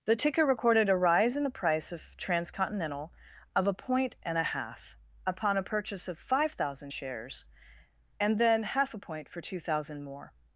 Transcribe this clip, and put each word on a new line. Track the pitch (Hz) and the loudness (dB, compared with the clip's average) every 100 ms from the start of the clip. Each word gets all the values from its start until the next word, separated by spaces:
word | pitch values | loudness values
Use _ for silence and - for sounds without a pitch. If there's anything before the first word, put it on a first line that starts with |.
The | - | 2
ticker | 226 294 - 294 | 2 2 2 2
recorded | 247 240 220 202 | 4 4 4 4
a | |
rise | 185 180 175 233 269 | 4 6 6 4 2
in | |
the | 285 | -2
price | - 170 156 - | 0 0 2 0
of | 170 - - | -4 -12 -10
Transcontinental | - 170 170 - 190 202 160 143 156 - - - - | -2 0 0 -2 -4 -2 -4 -6 -10 -14 -20 -20 -2
of | 190 190 | 0 0
a | |
point | 190 - 254 262 - | -2 -2 0 0 -4
and | 170 165 | -2 -2
a | |
half, | 156 143 113 120 - - - - - | -2 -4 -6 -10 -18 -20 -20 -6 -4
upon | 185 208 196 | -2 0 0
a | |
purchase | 185 214 202 190 - | 0 -4 -4 -6 -6
of | 165 | -8
five | - 269 311 | 0 0 0
thousand | - 147 139 143 | -2 -4 -4 -10
shares; | - 135 120 120 - - - - - - _ _ _ | -8 -6 -8 -8 -12 -16 -20 -20 -20 -20 _ _ _
and | 208 214 | 0 2
then | 233 226 | 4 4
half | 214 269 277 | 2 -2 -2
a | 202 | -4
point | - 156 - | -8 -10 -8
for | 180 | -10
two | - 180 | -6 -6
thousand | - 151 151 147 | -2 -2 -2 -8
more. | 143 139 147 _ _ | -10 -12 -14 _ _